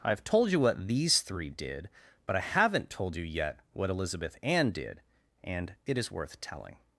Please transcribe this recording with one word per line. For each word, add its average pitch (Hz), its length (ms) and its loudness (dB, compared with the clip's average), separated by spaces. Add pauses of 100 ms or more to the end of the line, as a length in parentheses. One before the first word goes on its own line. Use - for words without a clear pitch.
I've 107 200 2
told 220 280 4
you 175 80 4
what 107 280 4
these 139 340 4
three 85 280 -6
did, 69 400 -6 (360)
but 98 100 0
I 95 60 2
haven't 202 500 2
told 92 260 -4
you 85 80 -4
yet 78 360 -2 (140)
what 95 160 0
Elizabeth 90 520 -2
Ann 147 300 2
did. 62 300 -8 (420)
And 90 300 -4 (120)
it 131 120 0
is 110 140 -4
worth 85 280 -6
telling. 52 400 -12 (180)